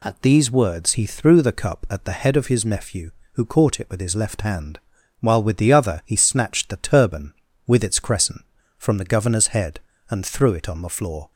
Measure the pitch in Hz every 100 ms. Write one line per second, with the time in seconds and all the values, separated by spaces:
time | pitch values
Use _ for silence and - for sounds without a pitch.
0 | 101 - 131 147 131 127 104 85 85 -
1 | 104 - 151 170 127 - 104 - - 98
2 | - 90 131 143 - 120 107 98 - 92
3 | 82 - _ - 113 151 151 - - 95
4 | 92 98 107 - 104 92 76 80 _ _
5 | _ _ 113 113 107 98 107 147 110 80
6 | - 110 - 127 110 - - 95 - 147
7 | 110 76 71 _ _ _ - 120 98 -
8 | - 107 - - _ _ _ _ - 104
9 | 92 110 113 110 - 113 85 - _ _
10 | _ 101 92 - 135 85 - 80 87 -
11 | 110 78 71